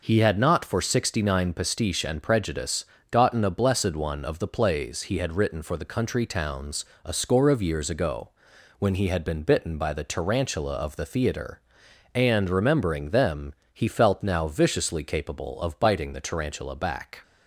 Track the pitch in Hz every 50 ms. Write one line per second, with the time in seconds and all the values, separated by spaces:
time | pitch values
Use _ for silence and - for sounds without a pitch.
0 | - - 113 110 110 110 95 98 123 151 175 - - - - 92 - - - 131
1 | - - - 113 104 104 95 92 90 90 82 - 90 - - - 117 98 85 -
2 | - 73 80 78 - - 113 113 104 - 76 - 62 - - - - _ _ _
3 | _ _ - 117 123 113 - 117 104 98 85 - 117 131 127 - - 98 76 78
4 | 76 73 73 73 69 69 82 82 104 - - - 117 98 82 73 65 60 - -
5 | - - 98 87 87 82 82 95 104 - - 80 78 - 90 76 - - - 120
6 | 113 - - 123 120 - - 90 78 73 71 67 69 71 - - - _ - _
7 | _ - - - - - 123 127 139 147 143 117 98 82 80 78 73 78 85 76
8 | 87 78 62 58 - _ _ _ _ _ - - - - _ _ 101 101 95 90
9 | 101 90 92 90 78 82 82 78 80 - 147 - - 82 80 73 78 78 73 78
10 | 76 - - 95 82 92 113 131 135 - - 80 71 69 69 55 71 76 - -
11 | 85 - - 127 127 98 78 76 67 - - _ _ _ _ _ - - - _
12 | _ _ _ 120 127 123 113 104 98 87 92 92 104 131 160 151 98 85 78 71
13 | 73 76 85 123 135 92 76 73 71 71 - _ _ _ _ - 117 107 - -
14 | 120 104 95 - - 101 90 82 80 80 78 - 170 160 - 90 - - - 78
15 | 71 - - 78 71 - 71 69 67 - 69 - 87 85 - _ 117 110 101 82
16 | 73 69 69 67 - - 92 82 76 73 - - 67 69 67 69 92 87 67 -
17 | - _ - - - _ _ _ _